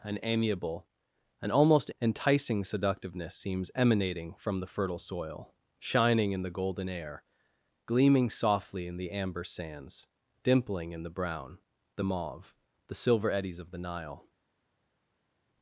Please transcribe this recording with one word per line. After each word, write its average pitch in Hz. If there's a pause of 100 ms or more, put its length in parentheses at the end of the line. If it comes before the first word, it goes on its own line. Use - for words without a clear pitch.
An 104
amiable, 104 (560)
an 101
almost 151 (100)
enticing 117
seductiveness 92
seems 92
emanating 95
from 101
the 92
fertile 92
soil, 80 (240)
shining 117
in 95
the 92
golden 92
air, 80 (640)
gleaming 131
softly 98
in 87
the 90
amber 92
sands, - (360)
dimpling 101
in 82
the 85
brown, 85 (380)
the 101
mauve, 85 (340)
the -
silver 110
eddies 92
of 85
the 90
Nile. 85 (1400)